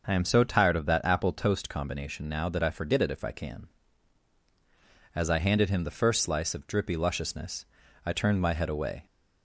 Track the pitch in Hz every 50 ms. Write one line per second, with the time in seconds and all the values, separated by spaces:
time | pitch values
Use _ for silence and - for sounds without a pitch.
0 | - - 98 90 92 - - 120 123 - - 113 101 90 82 85 73 80 82 80
1 | - 90 90 90 - 92 85 - - 104 98 - - - - 80 71 67 65 71
2 | 71 71 - - 80 76 76 78 80 87 82 87 82 78 - - 82 76 127 135
3 | 104 76 69 - - - - - - 65 - - - - _ _ _ _ _ _
4 | _ _ _ _ _ _ _ _ _ _ _ _ _ _ _ _ _ _ - -
5 | - _ _ 82 85 80 82 78 85 98 104 104 107 92 101 92 82 76 - -
6 | 113 117 113 - - 82 78 76 78 - - 73 - - - 104 - - 87 80
7 | 82 87 - - 80 - - 71 71 80 - - - _ _ _ _ - - -
8 | _ 87 87 - - 104 104 95 90 85 85 80 85 78 78 76 76 57 50 -
9 | - _ _ _ _ _ _ _